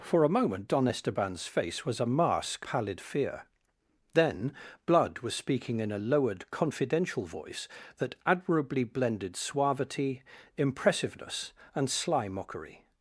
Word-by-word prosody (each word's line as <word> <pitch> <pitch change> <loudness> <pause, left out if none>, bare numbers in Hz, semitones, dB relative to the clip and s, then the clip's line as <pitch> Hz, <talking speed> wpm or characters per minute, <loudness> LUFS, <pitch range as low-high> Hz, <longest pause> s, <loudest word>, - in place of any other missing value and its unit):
For 170 -4 +4
a 150 - +7
moment 100 -6 +1
Don 130 -2 +4
Esteban's 95 -7 -1
face 85 0 -2
was 120 -3 -2
a 120 - +1
mask 150 +8 +2
pallid - - -2
fear. - - -3 0.7
Then 155 -4 +3 0.3
Blood 170 -2 +5
was 115 - -4
speaking 125 -4 -1
in 105 -1 -2
a 100 - -3
lowered, 120 - +1
confidential 170 +3 0
voice 420 0 -9 0.3
that - - -3
admirably 160 -8 +2
blended 110 -6 -2
suavity, 140 -1 0 0.3
impressiveness, 140 -4 0 0.2
and - - 0
sly - - +2
mockery. 95 0 -10
130 Hz, 130 wpm, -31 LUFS, 110-150 Hz, 0.7 s, a